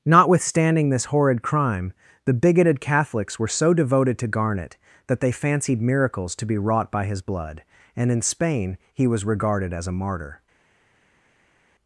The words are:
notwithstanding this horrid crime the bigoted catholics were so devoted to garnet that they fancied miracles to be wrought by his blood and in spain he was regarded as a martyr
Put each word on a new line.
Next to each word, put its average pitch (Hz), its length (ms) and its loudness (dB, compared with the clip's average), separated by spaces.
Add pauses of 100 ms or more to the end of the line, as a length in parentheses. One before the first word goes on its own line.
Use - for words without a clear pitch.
notwithstanding 160 840 4
this 131 160 0
horrid 139 380 2
crime 107 500 -2 (320)
the 131 80 2
bigoted 170 480 4
catholics 143 560 -2
were 113 100 -2
so 156 240 0
devoted 135 480 2
to 123 80 -4
garnet 107 500 -4 (280)
that 123 140 -2
they 127 120 0
fancied 143 480 -2
miracles 120 580 -2
to - 80 -8
be 107 120 -2
wrought 107 340 0
by 104 140 -2
his 98 160 -6
blood 80 400 -8 (340)
and 120 140 0
in 117 140 0
spain 113 560 -4 (140)
he 131 140 0
was 113 180 0
regarded 101 480 -2
as 87 160 -8
a 90 40 -4
martyr 90 480 -6 (1400)